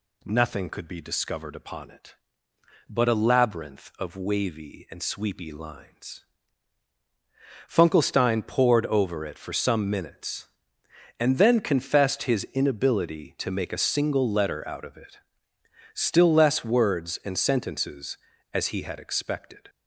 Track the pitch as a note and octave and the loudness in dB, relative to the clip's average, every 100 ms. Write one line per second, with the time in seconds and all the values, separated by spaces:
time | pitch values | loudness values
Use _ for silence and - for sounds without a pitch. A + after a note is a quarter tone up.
0 | _ _ G2+ A2+ A#2+ G2+ F2+ - E2 F2 | _ _ -2 0 2 0 -6 -8 -10 -12
1 | D#2 - - D#2+ D#2 D2 - D#2+ D2 - | -8 -8 -6 -8 -8 -12 -12 -12 -12 -20
2 | - _ _ _ _ _ _ - - G#2+ | -20 _ _ _ _ _ _ -20 -6 0
3 | A#2+ A2 A2 B2 A#2+ F2+ D2+ C#2 - - | 2 2 4 4 4 0 -10 -14 -20 -8
4 | F2+ F#2+ F#2+ G2+ G2 D#2 D2+ D2 - F2 | -8 -4 -2 -2 -2 -6 -14 -16 -16 -10
5 | - - G#2 F#2+ D#2+ D2+ D#2 C#2+ - _ | -8 -4 -4 -4 -10 -10 -12 -12 -20 _
6 | - - _ _ _ _ _ _ _ _ | -18 -18 _ _ _ _ _ _ _ _
7 | _ _ _ _ - - - - E3+ E3+ | _ _ _ _ -20 -20 -2 4 6 6
8 | - C#3 B2 A2+ - - B2+ A#2 G#2 G#2+ | 4 2 4 2 -2 2 4 4 4 2
9 | F#2+ E2 D#2 D2 - - - A2+ G2+ G2+ | 2 -2 -8 -10 -8 -2 0 0 0 -2
10 | D#2+ - - - - _ _ _ _ - | -4 -12 -12 -12 -16 _ _ _ _ -20
11 | - _ B2 C3 G#3+ A#3 - C3+ - D3 | -20 _ 0 4 6 4 2 0 2 2
12 | C3+ - - A2 G#2+ C3+ C#3 A2 C3+ A2 | 4 0 0 0 0 0 0 2 2 2
13 | E2 D#2 C#2+ - - F#2 F2 F2 - - | -2 -6 -10 -10 -6 -4 -4 -4 -2 -2
14 | D3+ C#3 B2 G#2 G2 D#2 D2+ C#2+ D2 D#2 | 0 0 0 0 0 -2 -6 -10 -12 -16
15 | D#2+ - _ _ _ _ _ _ - - | -20 -20 _ _ _ _ _ _ -16 -6
16 | - E3+ F3 D#3 D3+ - A#2 B2 G#2+ F2 | 2 4 6 6 4 2 0 2 2 0
17 | E2 - G2+ F#2+ - C3+ G#2 D#2 F2 D2 | -6 -10 -6 -2 0 0 -2 -6 -8 -8
18 | C#2 - _ _ _ G2 - G2+ E2+ D#2+ | -14 -16 _ _ _ -4 -4 -6 -8 -12
19 | - - - F2+ _ - - _ | -8 -8 -6 -8 _ -20 -20 _